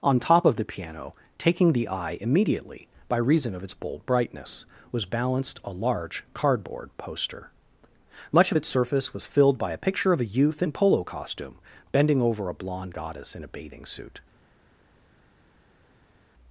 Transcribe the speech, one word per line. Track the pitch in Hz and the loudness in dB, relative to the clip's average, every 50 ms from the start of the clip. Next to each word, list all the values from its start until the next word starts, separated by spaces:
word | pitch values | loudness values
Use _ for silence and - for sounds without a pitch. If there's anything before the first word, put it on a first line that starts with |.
| - | 4
On | 143 131 123 | 4 2 2
top | - - 165 175 - | 4 6 4 6 6
of | 160 117 | 4 2
the | 117 110 | 2 -4
piano, | - - - 87 82 80 78 67 71 - _ _ _ _ | -6 -6 -10 -10 -10 -10 -10 -12 -12 -14 _ _ _ _
taking | - - 170 170 - 185 170 143 | 0 0 0 4 4 4 4 4
the | 120 117 - | 2 0 -2
eye | 95 92 87 80 85 87 | -4 -4 -4 -6 -6 -4
immediately | 101 113 131 175 214 165 113 78 - - 69 - - _ _ - - _ | 0 2 2 2 4 2 0 -2 -4 -10 -16 -16 -18 _ _ -20 -6 _
by | 120 | -2
reason | 120 117 123 156 160 - 117 95 | 0 4 4 4 4 2 0 -4
of | 90 | -6
its | 92 95 - | -8 -8 -8
bold | - 90 82 71 - - | -8 -6 -6 -6 -8 -2
brightness, | - 127 123 123 - - 76 67 - - - - _ - - - - - | 0 2 2 2 -2 -6 -12 -8 -6 -6 -6 -6 _ -20 -20 -12 -6 -4
was | 117 104 | -4 -4
balanced | - - 117 123 127 127 131 135 - - - | -2 -2 -2 0 0 -2 0 -2 -2 -4 -4
a | - 98 | -10 -10
large | 92 90 107 123 117 90 82 82 - - - _ | -8 -2 -2 -2 -2 -2 -4 -8 -10 -12 -14 _
cardboard | _ - - 143 131 110 90 - - 60 60 - _ | _ 0 2 2 2 2 -2 -8 -10 -10 -12 -12 _
poster. | - - - 78 - - - - - - - _ _ _ _ _ _ - _ _ _ _ _ - - - - | -12 -10 -8 -4 -4 -4 -4 -6 -14 -16 -18 _ _ _ _ _ _ -20 _ _ _ _ _ -20 -20 -10 2
Much | - 160 190 - | 4 4 4 6
of | 185 | 2
its | 160 - - | 2 2 4
surface | - 131 123 - 143 135 - - - | 4 4 2 2 0 0 0 -2 -6
was | 98 - | -8 -12
filled | - - 147 139 139 131 | 0 4 6 6 6 6
by | 110 107 90 | 2 -2 -4
a | 82 - | -4 -2
picture | - - 190 - - 190 | -2 -2 -2 0 2 2
of | 180 139 | 2 2
a | 120 | 0
youth | 104 98 123 143 151 156 - | -2 2 2 2 2 2 0
in | 226 165 | -4 -4
polo | 139 - 202 202 170 98 | 0 2 4 4 4 2
costume | 90 - - 76 73 - - - 73 67 62 - _ - - - _ _ | 0 -6 -8 -8 -6 -6 -6 -6 -8 -12 -12 -18 _ -20 -20 -20 _ _
bending | - 139 147 151 147 131 | 2 2 4 4 4 2
over | 120 117 113 104 101 | 2 0 0 -2 -4
a | 90 85 | -6 -6
blonde | - 95 95 90 92 92 90 | -6 -6 -6 -6 -6 -6 -8
goddess | 82 82 80 80 78 71 69 - - | -8 -8 -8 -8 -10 -10 -10 -10 -10
in | 90 76 | -10 -10
a | 69 | -12
bathing | - 73 78 76 - 57 53 | -12 -12 -12 -14 -14 -12 -8
suit. | - - - 57 57 - - _ _ _ _ _ _ _ _ _ _ _ _ _ _ _ _ _ _ _ _ _ _ _ _ _ _ _ _ _ _ _ _ _ _ _ _ _ _ _ _ _ _ _ _ _ - | -8 -8 -8 -10 -14 -16 -20 _ _ _ _ _ _ _ _ _ _ _ _ _ _ _ _ _ _ _ _ _ _ _ _ _ _ _ _ _ _ _ _ _ _ _ _ _ _ _ _ _ _ _ _ _ -20